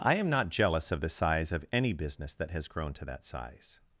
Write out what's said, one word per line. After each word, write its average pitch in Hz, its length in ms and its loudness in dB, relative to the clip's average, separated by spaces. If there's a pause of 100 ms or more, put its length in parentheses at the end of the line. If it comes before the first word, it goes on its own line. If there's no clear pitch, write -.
I 131 120 6
am 196 160 0
not 127 180 2
jealous 85 420 4
of 85 80 0
the 82 100 0
size 80 420 2
of 82 200 -2
any 120 220 2
business 73 400 -6
that 78 160 -4
has 80 180 -4
grown 78 260 -4
to - 120 -10
that 65 180 -10
size. - 580 -10 (180)